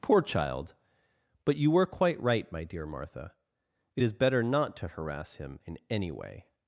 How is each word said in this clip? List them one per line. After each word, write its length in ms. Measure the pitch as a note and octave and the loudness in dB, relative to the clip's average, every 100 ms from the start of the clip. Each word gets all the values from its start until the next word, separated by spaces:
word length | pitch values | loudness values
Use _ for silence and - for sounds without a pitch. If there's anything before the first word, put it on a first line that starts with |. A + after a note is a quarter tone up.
Poor 200 | - G#3 | 6 6
child! 500 | D3+ - C#2+ C2 D#2 _ _ _ _ _ _ _ | 6 0 0 -4 -8 _ _ _ _ _ _ _
But 120 | - D3 | -2 2
you 120 | D3 | 4
were 160 | E3+ | 4
quite 340 | F#3 - F3+ - | 2 2 0 2
right, 320 | B2 A2+ - | 2 2 0
my 120 | E2 | -8
dear 240 | E2 E2+ D#2 | -8 -8 -8
Martha. 480 | C#2 C2+ - - _ _ _ _ _ _ | -8 -10 -12 -14 _ _ _ _ _ _
It 80 | - | 0
is 120 | A#2+ | 0
better 320 | G#2 C3 B2+ | 2 2 4
not 320 | A#2 C#3+ C3 - | 2 2 0 -4
to 120 | F2 | -10
harass 480 | - D#2 D2 D#2 - | -6 -6 -6 -10 -12
him 220 | C#2 C2+ | -12 -12
in 120 | - E2 _ | -12 -14 _
any 220 | G#2+ F2+ | -4 -4
way. 380 | A#1 G1+ G1+ _ _ | -8 -12 -14 _ _